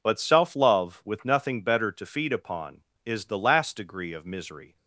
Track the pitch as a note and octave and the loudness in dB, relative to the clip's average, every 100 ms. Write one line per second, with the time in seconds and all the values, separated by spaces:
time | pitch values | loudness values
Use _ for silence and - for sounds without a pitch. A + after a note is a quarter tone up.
0 | A2 A2 - D#3+ F3 C#3 C3 G2 F2 - | 0 -2 4 4 4 4 4 4 0 -10
1 | G#2 G#2+ B2+ C#3 C#3 A#2+ F#2+ A#2 A2 - | -8 -8 0 0 0 -4 0 0 0 -6
2 | - D3 D#3 A2+ - F2 D2+ D2+ _ _ | -10 -6 -4 -6 -6 -10 -10 -16 _ _
3 | A#2 A2+ - G2+ A2+ D#3+ D3+ - F#2 F#2 | -8 -8 -6 -2 2 2 2 -12 -12 -10
4 | F2 D#2+ E2 F#2 E2 D2+ - _ | -10 -10 -10 -10 -10 -16 -20 _